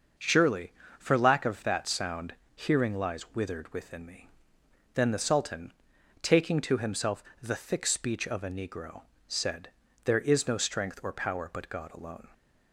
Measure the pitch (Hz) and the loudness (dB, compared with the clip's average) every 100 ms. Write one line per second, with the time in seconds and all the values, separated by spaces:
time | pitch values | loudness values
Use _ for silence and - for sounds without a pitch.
0 | _ _ - - 165 95 85 _ - - | _ _ 4 6 6 2 -8 _ -20 -18
1 | - 131 123 139 120 104 - 87 - - | 2 6 6 6 2 -2 -2 -2 -2 -4
2 | 90 85 85 - _ - - 147 120 98 | -4 -4 -8 -14 _ -10 0 2 2 0
3 | 95 82 - 113 101 82 78 90 - 85 | -2 -4 -8 -4 -4 -4 -6 -10 -10 -16
4 | 85 87 - - _ _ _ _ _ - | -16 -18 -20 -20 _ _ _ _ _ 2
5 | 123 104 - 147 - 82 85 _ _ _ | 2 2 2 2 2 -10 -12 _ _ _
6 | _ _ - 165 160 160 - 127 113 101 | _ _ 6 6 6 -2 2 0 0 -2
7 | 110 101 - - 113 107 - 185 - - | -2 -4 -10 -16 -6 -6 -2 -2 -2 -2
8 | 123 113 - 101 95 92 92 85 80 - | -2 -4 -4 -4 -4 -6 -8 -10 -12 -14
9 | _ _ _ - 98 85 90 _ _ _ | _ _ _ -2 -2 -4 -14 _ _ _
10 | - 113 135 143 - 113 - - 95 - | 2 2 4 4 4 -2 -2 -2 -4 -6
11 | 95 - 107 90 80 - 80 87 80 85 | -8 -4 -4 -4 -6 -10 -8 -10 -10 -14
12 | 82 82 - _ _ _ _ | -14 -14 -18 _ _ _ _